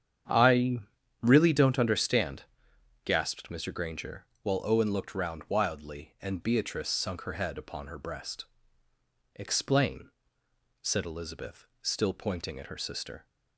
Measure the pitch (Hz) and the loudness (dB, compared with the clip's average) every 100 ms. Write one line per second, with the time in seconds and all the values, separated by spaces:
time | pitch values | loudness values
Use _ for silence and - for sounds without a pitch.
0 | _ _ - 117 127 127 127 120 98 _ | _ _ 0 6 6 6 2 -2 -8 _
1 | _ _ 117 143 170 151 135 127 117 104 | _ _ 8 8 8 6 4 4 2 2
2 | - 120 80 - - _ _ _ _ _ | 2 2 0 -6 -16 _ _ _ _ _
3 | - 85 78 - - 85 - 87 82 82 | 0 0 0 -8 -10 -8 -6 -4 -6 -6
4 | 73 76 _ _ 104 95 - 113 107 101 | -10 -12 _ _ -2 0 2 2 4 0
5 | - 95 87 82 - 101 95 78 76 73 | -2 -4 -4 -4 -2 0 0 -2 -10 -12
6 | 73 _ 98 92 113 117 - - - - | -12 _ -6 -4 0 0 0 -6 -4 -4
7 | - 92 - 92 90 71 - 73 73 82 | -4 -4 -8 -4 -4 -4 -8 -10 -8 -10
8 | 82 73 - - - _ _ _ _ _ | -8 -8 -10 -12 -16 _ _ _ _ _
9 | _ _ _ - 101 - - 139 113 - | _ _ _ -14 -4 -4 2 2 2 -2
10 | - _ _ _ _ _ _ _ - 104 | -16 _ _ _ _ _ _ _ -4 -2
11 | 87 80 82 80 - - _ _ - - | -4 -6 -8 -10 -12 -12 _ _ -8 0
12 | 101 - 104 90 - 67 - - - - | 0 0 -4 -4 -6 -10 -10 -10 -8 -8
13 | - - _ _ _ | -10 -14 _ _ _